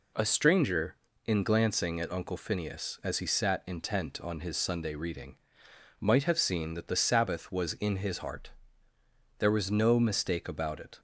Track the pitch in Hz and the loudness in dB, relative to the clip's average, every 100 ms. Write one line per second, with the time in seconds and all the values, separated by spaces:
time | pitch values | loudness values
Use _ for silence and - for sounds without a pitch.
0 | _ - 107 - 151 190 120 85 85 - | _ -2 0 4 4 4 2 0 -2 -8
1 | _ _ - 107 95 110 113 - 87 82 | _ _ 0 0 4 4 2 0 -2 -2
2 | 85 90 - 92 - 95 80 80 - - | -4 -4 -4 -8 -2 -4 -4 -8 -10 -6
3 | 95 - 90 - 101 95 - 87 - 101 | -4 -4 -2 0 0 -2 -4 -8 -2 -2
4 | 78 - 78 82 87 78 - 87 78 76 | -2 -6 -6 -4 -4 -4 -2 -2 -4 -4
5 | 85 78 62 - _ _ - - - _ | -6 -6 -12 -16 _ _ -20 -20 -20 _
6 | 95 127 143 160 - 87 80 82 - 92 | 4 4 4 0 2 0 -2 -6 -2 -2
7 | - 117 117 85 - 92 85 - 104 95 | 2 2 2 -2 -2 -2 -2 -2 -2 0
8 | 98 87 69 73 - - - _ _ _ | -2 -4 -6 -8 -12 -18 -20 _ _ _
9 | _ _ _ _ 104 107 95 104 110 120 | _ _ _ _ 2 2 2 4 6 6
10 | 117 101 - 85 - 78 78 76 - - | 4 0 -2 -2 -2 -4 -4 -4 -12 -18